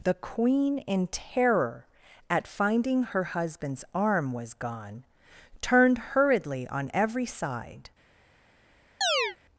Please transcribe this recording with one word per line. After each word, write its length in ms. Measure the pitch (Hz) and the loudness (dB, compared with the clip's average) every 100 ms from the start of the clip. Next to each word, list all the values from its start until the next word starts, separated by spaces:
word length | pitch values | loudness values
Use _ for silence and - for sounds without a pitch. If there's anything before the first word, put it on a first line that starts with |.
The 100 | 185 | -2
Queen 640 | 185 - - 240 269 277 277 | -2 -6 0 2 4 2 0
in 280 | - 196 180 | -2 0 0
terror 760 | - - 254 247 202 120 127 - _ - - _ | -4 -4 2 4 4 2 -4 -20 _ -20 -20 _
at 180 | 175 - | -2 -2
finding 560 | - 202 226 247 254 | -2 2 2 2 0
her 200 | 247 190 | 0 -2
husband's 640 | 175 180 170 151 143 135 - | -2 -2 -4 -4 -8 -8 -6
arm 400 | 180 214 190 135 | 0 2 2 0
was 200 | 120 117 | -6 -8
gone 500 | - 120 117 104 110 - _ _ - - - | -8 -8 -8 -12 -14 -18 _ _ -20 -20 -10
turned 380 | - 247 254 240 | 2 6 6 4
hurriedly 680 | - 269 277 233 147 131 123 | 0 2 4 4 0 -8 -6
on 220 | 139 139 | -6 -2
every 320 | 175 220 240 | 0 0 -2
side. 640 | 247 - 156 123 117 - - _ _ _ _ _ _ _ _ _ _ _ 719 571 440 370 _ | -6 -4 -4 -4 -8 -16 -20 _ _ _ _ _ _ _ _ _ _ _ 0 2 0 -6 _